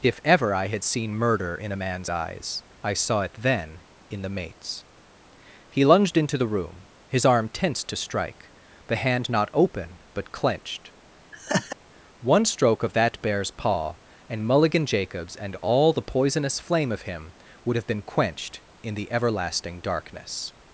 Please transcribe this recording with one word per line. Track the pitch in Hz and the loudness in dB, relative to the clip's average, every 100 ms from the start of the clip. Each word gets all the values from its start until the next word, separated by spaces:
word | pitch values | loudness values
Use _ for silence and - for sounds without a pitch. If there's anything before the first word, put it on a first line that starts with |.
If | 127 - | 2 2
ever | 151 170 113 | 2 4 4
I | 95 | 0
had | 101 107 | 0 -2
seen | - 120 110 107 | -2 -4 -2 0
murder | 120 107 90 85 | 2 2 -2 -6
in | 104 | -6
a | 98 | -4
man's | 95 92 87 | -4 -4 -4
eyes, | 85 82 - - - - - | -4 -4 -8 -10 -10 -12 -8
I | 104 | -4
saw | 101 - 110 | -2 0 0
it | 95 - | 0 0
then | 123 120 80 82 - - - | 0 0 -2 -14 -20 -20 -12
in | 104 | -8
the | 95 | -6
mate's. | 98 82 - - - - - - - - - - - - | -6 -8 -12 -12 -12 -14 -20 -20 -20 -20 -20 -20 -20 -6
He | 135 139 | 2 6
lunged | 185 196 165 | 8 6 2
into | 151 135 | 2 0
the | 117 | 0
room, | 104 85 85 - - - | 0 -4 -10 -20 -20 -2
his | 127 | 2
arm | 135 120 110 | 4 4 2
tensed | - 185 123 - | -2 -2 -2 -8
to | 101 | -8
strike, | - 107 85 - - - - - - | -4 -4 -4 -8 -20 -20 -20 -20 -4
the | 113 | 0
hand | 131 123 123 | 2 0 0
not | 113 104 | 0 2
open | - 180 - 80 87 - | 2 2 0 -10 -14 -10
but | - - | -8 -8
clenched. | - 135 98 - - - - - - - - - - - - - - - - | -2 0 0 -8 -14 -14 -20 -20 -20 -20 -20 0 0 0 -14 -14 -20 -20 -6
One | 117 175 220 | 4 4 4
stroke | - 123 110 | 4 4 4
of | 113 | 0
that | 117 117 - | 2 2 0
bear's | 110 101 98 | -2 -2 -4
paw | - 113 92 78 - - - - | -2 0 0 -2 -8 -20 -20 -10
and | 113 110 | -4 2
Mulligan | 139 156 165 147 | 4 6 2 2
Jacobs | 107 95 92 82 - | 0 0 -6 -8 -10
and | 101 92 | -10 -4
all | 90 123 156 | 2 4 4
the | 156 | 2
poisonous | - 131 139 151 143 - | -2 0 2 0 -2 -6
flame | - 170 139 | -2 0 0
of | 107 | -2
him | - 85 82 - - - | -6 -10 -10 -18 -20 -8
would | 120 117 | -2 -2
have | - | -2
been | 104 | -4
quenched | - - 110 80 - - - - | -2 0 0 -2 -12 -14 -20 -12
in | 113 | -8
the | 104 101 | -6 -2
everlasting | 120 120 101 87 - 87 87 | 0 0 0 -2 -4 -8 -8
darkness. | 98 82 - - - - - - - | -4 -4 -6 -16 -12 -10 -10 -14 -20